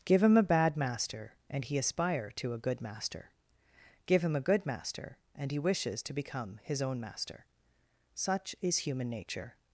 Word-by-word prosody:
Give 190 +2 +7
him 220 0 +10
a 225 - +9
bad 160 -4 +5
master 115 -5 -3 0.2
and 140 -2 -4
he 145 +5 -1
aspire 155 -3 0
to 125 -2 -3
a - - -5
good 125 +2 -3
master; 110 0 -7 0.7
give 185 -1 +5
him 165 -3 +1
a 140 - +1
good 195 +6 +3
master, 135 -5 -6 0.2
and 140 0 -5
he 145 - -1
wishes 185 +5 0
to 150 - -7
become 125 -7 -6
his 145 -2 -3
own 130 -2 -2
master. 110 -3 -7 0.7
Such 190 0 -2
is 175 -2 +3
human 130 -6 -3
nature. 115 -2 -7
145 Hz, 180 wpm, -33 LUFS, 125-175 Hz, 0.7 s, him